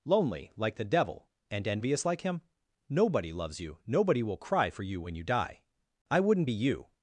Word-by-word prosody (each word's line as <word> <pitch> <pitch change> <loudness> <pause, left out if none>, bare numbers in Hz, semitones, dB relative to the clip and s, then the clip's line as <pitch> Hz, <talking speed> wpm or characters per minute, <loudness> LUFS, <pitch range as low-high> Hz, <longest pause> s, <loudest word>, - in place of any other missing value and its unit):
Lonely, - - +2
like 110 0 -1
the 115 - -4
devil, 100 - +1 0.2
and 100 0 -3
envious 125 +7 0
like 175 0 +1
him? 180 -3 -2 0.5
Nobody 145 - +3
loves 80 -3 -6
you, 80 -3 -10
nobody 180 - +3
will 105 -4 -3
cry - - +2
for - - -11
you 95 -1 -5
when 85 0 -8
you 85 +1 -8
die! - - -1 0.5
I 175 - +5
wouldn't 195 -4 +4
be 125 - 0
you!" 125 +5 -1
110 Hz, 195 wpm, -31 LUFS, -, 0.5 s, I